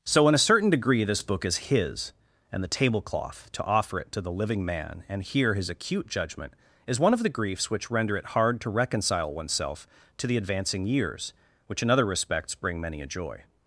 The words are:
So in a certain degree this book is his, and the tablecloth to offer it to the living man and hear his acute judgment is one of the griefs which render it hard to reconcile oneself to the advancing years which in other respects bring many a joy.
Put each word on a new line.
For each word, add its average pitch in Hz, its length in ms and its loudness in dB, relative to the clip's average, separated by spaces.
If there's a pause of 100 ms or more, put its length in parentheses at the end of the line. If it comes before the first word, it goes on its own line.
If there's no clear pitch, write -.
So 151 240 6
in 151 60 8
a 143 60 6
certain 214 320 6
degree 123 320 4
this 101 180 2
book 98 240 -2
is - 240 -2
his, 95 420 0 (400)
and 95 120 -4
the - 160 -6
tablecloth - 720 -2
to - 120 -6
offer 104 360 0
it - 140 -10
to 104 80 -4
the 87 100 -4
living 101 340 -2
man 82 420 -6
and 98 140 -4
hear 120 320 2
his 90 160 -2
acute 180 380 -6
judgment 80 460 -6 (340)
is 123 120 -2
one 175 140 6
of 233 100 2
the 220 80 0
griefs 104 400 -2
which 107 200 -4
render 110 260 0
it - 120 -6
hard 117 340 2
to 117 80 -4
reconcile 98 600 0
oneself 78 540 -6 (300)
to - 100 -6
the 120 120 2
advancing 95 480 -2
years 104 480 -2 (320)
which - 160 -6
in 117 80 0
other 127 160 6
respects 87 480 -2
bring 87 260 -4
many 80 220 -6
a 69 60 -10
joy. 73 340 -8 (240)